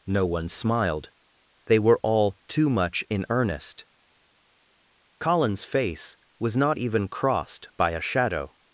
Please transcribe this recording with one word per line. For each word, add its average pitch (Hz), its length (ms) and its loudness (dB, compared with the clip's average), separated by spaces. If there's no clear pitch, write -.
No 98 200 2
one 85 240 -2
smiled. 101 640 -2
They 110 140 6
were 113 220 6
all 107 360 2
too 156 220 0
much 95 400 0
in 98 200 -2
earnest. 117 560 -2
Colin's 151 440 0
face 110 520 -4
was 110 180 -2
not 143 220 2
even 110 300 0
crossed - 680 -2
by 85 140 2
a 82 100 -4
shadow. 87 540 -2